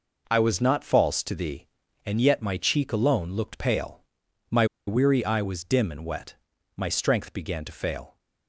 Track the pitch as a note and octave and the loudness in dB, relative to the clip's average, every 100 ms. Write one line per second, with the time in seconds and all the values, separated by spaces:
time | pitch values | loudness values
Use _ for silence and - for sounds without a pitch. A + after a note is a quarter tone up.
0 | _ _ _ A2+ A2+ F#2+ B2 C#3+ - B2+ | _ _ _ 2 4 2 2 0 2 4
1 | D#2+ - - F2+ E2 C#2 _ _ _ _ | 4 0 -6 -4 -4 -6 _ _ _ _
2 | - G#2+ C3 C#3+ G#2+ F#2 - D3 C3+ G#2+ | -4 2 2 2 -2 -2 0 -2 -2 0
3 | C3 A#2+ E2+ G2 A2 - C3 F#2 - - | 2 0 -2 -4 -6 -4 -2 -2 -4 -12
4 | _ _ _ _ _ A#2 A2+ _ - A2+ | _ _ _ _ _ 0 0 _ -4 2
5 | C#3 C3+ G#2 A2 G2 F2+ - B2+ G2+ D2+ | 2 2 0 -2 -2 -6 0 0 0 -4
6 | D#2+ D#2 - - _ _ _ - F#2 - | -6 -6 -8 -20 _ _ _ -6 -4 -2
7 | - A#2 - - F2 E2 D#2 - F2+ C#2 | 2 0 0 -8 -6 -6 -6 -6 -4 -4
8 | - _ _ _ | -10 _ _ _